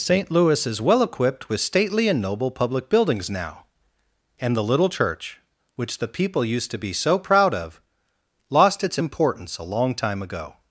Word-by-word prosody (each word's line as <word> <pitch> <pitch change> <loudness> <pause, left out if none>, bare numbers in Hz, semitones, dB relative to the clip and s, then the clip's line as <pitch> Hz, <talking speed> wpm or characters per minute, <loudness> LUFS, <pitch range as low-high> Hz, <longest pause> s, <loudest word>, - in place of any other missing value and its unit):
Saint 185 0 +1
Louis 160 -4 +4
is 110 -3 -4
well 220 - +5
equipped 130 - -2
with 105 -2 -2
stately 210 - +2
and 140 - +2
noble 105 +7 -3
public 130 +1 -3
buildings 125 - +2
now, 90 -5 -8 0.7
and 120 -1 -1
the 110 - 0
little 135 - +3
church, 190 - -3 0.4
which - - -5
the - - -4
people 185 -8 -2
used 120 +1 -2
to - - -7
be 100 -4 -7
so 160 - +2
proud 195 0 +4
of, 85 -2 -9 0.7
lost 200 0 +5
its 190 - -2
importance 140 - -2
a - - -13
long 120 +8 -1
time 100 -3 -3
ago. 95 - -10
130 Hz, 180 wpm, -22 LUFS, -, 0.7 s, well